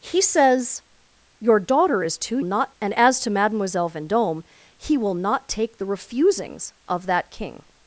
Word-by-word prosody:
He 350 Hz, -, -2 dB
says, 265 Hz, -10 st, +3 dB, 0.6 s
Your 225 Hz, -1 st, +4 dB
daughter 265 Hz, -, +2 dB
is 165 Hz, 0 st, -2 dB
too 235 Hz, +9 st, -3 dB
not, 195 Hz, +4 st, -2 dB
and 205 Hz, -1 st, -3 dB
as 250 Hz, +3 st, +5 dB
to 235 Hz, -3 st, -2 dB
mademoiselle 200 Hz, -4 st, 0 dB
Vendome, 165 Hz, +1 st, -2 dB, 0.3 s
he 305 Hz, -2 st, -1 dB
will 200 Hz, -5 st, -2 dB
not 195 Hz, +4 st, -2 dB
take 225 Hz, +1 st, -4 dB
the 195 Hz, -, -6 dB
refusings 250 Hz, -, -2 dB
of 180 Hz, +1 st, -4 dB
that 175 Hz, -3 st, -1 dB
king.'" -, -, -12 dB
215 Hz, 160 wpm, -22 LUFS, 185-255 Hz, 0.6 s, as